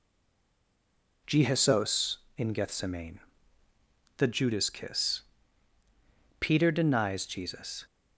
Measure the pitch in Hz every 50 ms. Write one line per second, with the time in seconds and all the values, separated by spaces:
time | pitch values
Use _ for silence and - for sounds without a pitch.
0 | _ _ _ _ _ _ _ _ _ _ _ _ _ _ _ _ _ _ _ _
1 | _ _ _ _ _ - - 151 139 131 135 - - - 120 104 107 - - -
2 | - - - - _ _ _ - 120 110 107 101 101 - - - - 92 90 87
3 | 82 82 85 - - _ _ _ _ _ _ _ _ _ _ _ _ _ _ _
4 | _ _ _ - 143 123 113 - 135 123 110 98 - - - - - - - -
5 | - - - - - _ _ _ _ _ _ _ _ _ _ _ _ _ _ _
6 | _ _ _ _ _ _ _ _ - - 156 151 165 170 156 170 165 151 135 117
7 | 107 98 95 95 - - - 98 90 87 - - - - - - - _ _ _
8 | _ _ _